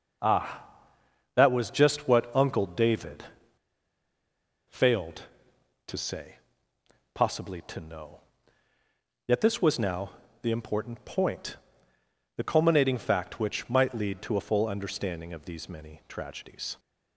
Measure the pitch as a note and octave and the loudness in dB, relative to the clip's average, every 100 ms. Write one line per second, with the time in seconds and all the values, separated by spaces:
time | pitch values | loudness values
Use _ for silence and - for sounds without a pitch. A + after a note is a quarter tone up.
0 | _ _ A2 G2 - - - - _ _ | _ _ 2 2 0 -12 -18 -20 _ _
1 | _ _ _ - C3+ B2 A2+ - D3 - | _ _ _ 6 6 6 -2 4 4 4
2 | - A#2+ - C3 C#3 A#2 F#2+ F2 A#2 A2 | 4 4 6 2 2 2 -2 2 2 2
3 | D#2+ D2 - - _ _ _ _ _ _ | -4 -14 -18 -20 _ _ _ _ _ _
4 | _ _ _ _ _ _ _ - C3 A2 | _ _ _ _ _ _ _ 2 2 2
5 | E2 - - _ _ _ _ _ - - | -2 -12 -18 _ _ _ _ _ -12 -8
6 | - E2 D2 - _ _ _ _ _ _ | -6 -8 -10 -20 _ _ _ _ _ _
7 | _ - A2+ - F#2 F2+ - G#2+ D#2+ D#2+ | _ -2 0 0 -8 -10 -10 -12 -10 -12
8 | D2+ D2+ _ _ _ _ _ _ _ _ | -14 -18 _ _ _ _ _ _ _ _
9 | _ _ - B2 A3 - E3 C3 G2+ F2+ | _ _ 0 2 2 2 0 2 -2 -2
10 | G2 - _ _ A#2 A2 - G#2 A2+ A#2+ | -6 -12 _ _ -4 -4 -2 -4 -4 -12
11 | - - F3+ F2+ - - _ _ _ _ | -6 -2 -2 -2 -12 -14 _ _ _ _
12 | _ _ _ - A#2 D#3+ E3 D#3 C3 B2+ | _ _ _ -8 2 4 6 4 2 0
13 | - F#2+ F2 - G#2+ - - B2+ C3 A2+ | 0 0 0 -4 -4 -4 0 2 2 0
14 | G#2 F#2 - G#2 - G#2 A2 G2+ F#2+ - | -4 -4 -2 -2 0 0 0 -4 -6 -4
15 | G2 E2+ E2+ E2 D#2+ E2 - D#2+ D#2 D#2 | -4 -4 -8 -10 -8 -10 -10 -12 -12 -18
16 | _ - C#2+ - - - - - _ _ | _ -10 -10 -12 -16 -14 -12 -12 _ _
17 | _ | _